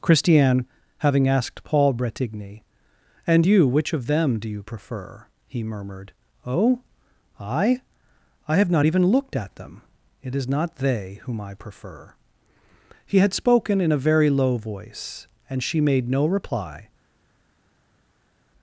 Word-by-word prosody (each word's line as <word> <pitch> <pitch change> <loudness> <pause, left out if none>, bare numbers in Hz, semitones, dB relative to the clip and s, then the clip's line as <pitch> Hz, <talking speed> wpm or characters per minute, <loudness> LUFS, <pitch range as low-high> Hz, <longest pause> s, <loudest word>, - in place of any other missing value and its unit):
Christiane, 145 -6 +5 0.3
having 140 -3 +3
asked 135 -1 -1
Paul 140 -2 +3
Bretigny: 110 -4 -6 0.6
"And 165 0 +4
you, 185 -4 +6
which 150 +6 0
of 130 -7 -3
them 150 -6 +1
do 110 +1 -8
you 105 -1 -7
prefer?" 110 0 -12 0.2
he 120 - -6
murmured: 100 -3 -10 0.3
"Oh! 230 - +2 0.6
I? 190 - 0 0.7
I 155 +2 +1
have 195 -3 +3
not 155 -3 +3
even 180 +3 +3
looked 270 +6 +1
at 95 -3 -5
them. - - -17 0.4
It 130 -1 -8
is 135 -3 -2
not 155 +5 -2
they 110 -8 -3
whom 120 -5 -6
I 100 -1 -10
prefer." 100 0 -16 0.9
He 200 - +2
had 195 0 +4
spoken 220 -5 +2
in 165 -3 +2
a 150 - +3
very 155 +2 +3
low 130 -3 +2
voice; 105 -4 -10 0.2
and 130 -1 -4
she 160 +4 0
made 135 -4 +1
no 140 +3 +1
reply. 120 - -5
135 Hz, 140 wpm, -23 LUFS, 115-165 Hz, 0.9 s, you